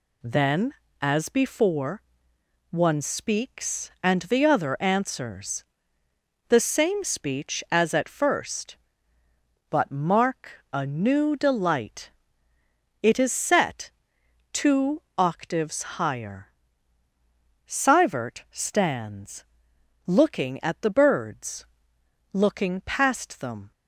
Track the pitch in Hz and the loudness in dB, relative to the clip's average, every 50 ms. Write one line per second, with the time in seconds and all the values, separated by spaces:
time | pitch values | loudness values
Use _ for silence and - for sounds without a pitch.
0 | _ _ _ _ - 120 123 147 139 139 143 170 220 277 - _ _ _ _ _ | _ _ _ _ -12 -2 0 2 2 4 2 2 0 -2 -4 _ _ _ _ _
1 | - 143 139 156 156 - _ 269 269 - - - 233 190 165 147 131 135 185 - | -2 0 0 0 -2 -2 _ 0 -2 -2 2 2 2 2 2 0 -4 -4 -6 -8
2 | _ _ _ _ _ _ _ _ _ _ _ _ _ _ - 170 175 165 156 147 | _ _ _ _ _ _ _ _ _ _ _ _ _ _ 0 2 2 4 2 2
3 | 139 - - - _ - 214 208 254 - _ - - - - - - - _ _ | -2 -4 -8 -6 _ -2 -2 -2 -2 -6 _ -10 -8 -8 -8 -8 -10 -14 _ _
4 | - 185 185 180 170 - 247 254 285 302 302 220 165 135 135 - 190 190 190 196 | 0 2 2 2 0 0 0 2 4 4 4 2 2 -2 -4 -2 0 0 0 0
5 | 196 - - - 131 117 98 92 95 - - - _ _ _ _ _ _ _ _ | -2 -4 -8 -8 -8 -10 -10 -12 -10 -10 -10 -10 _ _ _ _ _ _ _ _
6 | _ _ _ _ _ _ _ _ _ _ 240 233 - - - - 302 349 403 415 | _ _ _ _ _ _ _ _ _ _ 4 4 4 2 0 0 0 0 0 -4
7 | 381 - - - - 147 131 135 151 - - - - _ 165 170 170 156 - 156 | -4 -6 -8 -6 -4 -4 -4 -4 -6 -8 -8 -10 -4 _ 2 2 2 2 0 -2
8 | - - - - 277 285 208 95 - - - - - - - _ _ _ _ _ | -2 -2 -4 -2 0 0 0 -2 -6 -8 -10 -12 -12 -14 -20 _ _ _ _ _
9 | _ _ _ _ _ _ _ _ _ _ _ _ _ _ - 147 - - 135 139 | _ _ _ _ _ _ _ _ _ _ _ _ _ _ -2 -2 -2 -2 -4 -6
10 | 147 165 196 220 240 262 254 _ - - - - _ _ - 139 139 139 143 156 | 0 2 2 4 2 2 -2 _ -18 -20 -20 -20 _ _ -6 -4 -4 -4 -4 0
11 | 190 240 277 294 302 302 302 269 - 285 262 220 180 170 160 131 107 101 _ - | 0 2 2 2 2 0 -2 0 0 0 0 2 0 0 0 0 -2 -8 _ -18
12 | - - _ _ _ _ _ _ _ _ _ _ _ _ _ _ _ _ _ _ | -20 -20 _ _ _ _ _ _ _ _ _ _ _ _ _ _ _ _ _ _
13 | - 214 220 - 262 247 - - - - 349 339 - - - - - - _ _ | 2 2 4 4 0 0 0 -4 2 4 4 4 4 2 -4 -14 -18 -18 _ _
14 | _ _ _ _ _ _ _ _ _ _ - - - 294 277 269 269 277 302 320 | _ _ _ _ _ _ _ _ _ _ -10 0 2 2 2 2 2 0 -2 -6
15 | _ _ _ - 185 175 160 - - _ - 165 156 156 - - - - - - | _ _ _ 0 0 0 0 -4 -10 _ -4 -4 -4 -4 -6 -10 -10 -10 -4 -2
16 | 175 156 131 120 110 101 98 95 98 _ _ _ _ _ _ _ _ _ _ _ | -2 -2 -2 -4 -8 -12 -12 -14 -18 _ _ _ _ _ _ _ _ _ _ _
17 | _ _ _ _ _ _ _ _ _ _ _ _ _ _ - - - 269 294 349 | _ _ _ _ _ _ _ _ _ _ _ _ _ _ -8 0 4 4 6 6
18 | 359 240 147 123 117 120 _ - - _ _ - - - - 214 190 165 135 120 | 4 2 0 -4 -6 -6 _ -14 -20 _ _ -8 -8 -2 0 0 0 2 0 -4
19 | 110 107 104 98 101 - - - _ _ _ _ _ _ _ _ _ _ _ _ | -6 -8 -10 -12 -14 -16 -18 -20 _ _ _ _ _ _ _ _ _ _ _ _
20 | _ - 175 226 311 302 - - 143 127 131 131 - 160 170 _ - 185 190 269 | _ 2 4 4 4 4 2 -6 -6 -6 -6 -6 -6 -6 -6 _ -4 0 4 4
21 | 294 285 214 135 113 107 104 - - - - - - _ _ _ _ _ _ _ | 4 4 4 2 -2 -8 -12 -12 -14 -14 -14 -14 -18 _ _ _ _ _ _ _
22 | _ _ _ _ _ _ - 190 208 202 - - 208 180 180 190 _ - - - | _ _ _ _ _ _ 0 2 2 2 2 -2 -4 -4 -4 -6 _ -8 -2 0
23 | 277 269 240 - - _ - _ - 127 113 104 98 101 _ _ _ | 0 0 0 -4 -10 _ -14 _ -10 -10 -10 -10 -14 -16 _ _ _